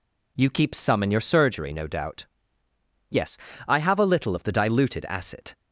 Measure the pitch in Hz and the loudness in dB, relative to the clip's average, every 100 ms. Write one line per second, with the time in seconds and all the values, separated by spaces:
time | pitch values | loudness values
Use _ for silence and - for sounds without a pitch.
0 | _ _ _ - 131 - 151 - - 110 | _ _ _ 0 0 2 0 0 0 2
1 | 101 110 - 170 139 90 71 78 78 80 | 2 0 4 4 4 0 -6 -6 -6 -6
2 | 76 - - _ _ _ _ _ _ _ | -6 -10 -18 _ _ _ _ _ _ _
3 | _ 117 80 - - - - 143 160 196 | _ -4 -4 -10 -14 -14 -2 0 2 2
4 | 196 180 110 87 - 104 107 117 135 - | 2 2 0 -2 -2 0 2 2 0 -2
5 | - 92 - - - - _ | -8 -8 -8 -10 -16 -18 _